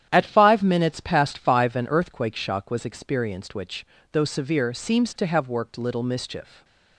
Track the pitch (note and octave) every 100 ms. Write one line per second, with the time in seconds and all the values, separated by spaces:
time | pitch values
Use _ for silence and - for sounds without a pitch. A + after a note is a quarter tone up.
0 | _ F3 - G#3+ G#3 A3+ G3 F3 D#3+ -
1 | - D#3+ C#3+ - - B2 B2 B2 A#2+ D#3+
2 | F3 - A2+ - - G2 - A#2+ A#2 -
3 | - C3+ A2+ F#2 - G#2+ F2+ - - _
4 | _ D#3 D3+ - C3+ D#3+ A#2+ A#2 - A3+
5 | A#3+ - F#3 E3 B2+ A#2+ A2+ - A#2+ A#2+
6 | B2 B2 - G2+ - - _ _ _